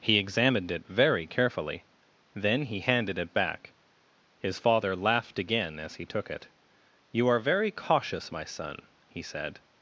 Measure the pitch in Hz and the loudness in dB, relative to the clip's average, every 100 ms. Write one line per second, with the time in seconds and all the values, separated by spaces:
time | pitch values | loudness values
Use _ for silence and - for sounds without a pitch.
0 | - 107 98 113 127 117 87 82 - 95 | 4 2 2 2 4 2 0 -6 -2 4
1 | 147 107 80 - 123 - 76 78 _ _ | 4 4 -2 0 0 0 -6 -6 _ _
2 | _ _ _ 104 104 123 135 101 107 123 | _ _ _ -2 0 0 -2 -2 2 2
3 | 101 90 85 104 90 80 - _ _ _ | 0 -2 0 0 0 -4 -14 _ _ _
4 | _ _ _ _ 98 92 120 113 104 92 | _ _ _ _ -6 0 2 4 2 0
5 | 101 117 - - 90 117 82 78 78 - | 2 0 -2 -6 -2 -2 -2 -6 -10 -10
6 | 87 107 - 76 - _ _ _ _ _ | -6 -6 -6 -10 -12 _ _ _ _ _
7 | _ 113 123 120 120 190 214 - - 151 | _ 0 4 4 2 0 0 -6 2 2
8 | - 82 - 80 78 - 78 - - _ | 2 -8 -6 -10 -8 -8 -8 -10 -16 _
9 | _ 87 - 76 76 69 _ _ | _ -12 -10 -8 -8 -10 _ _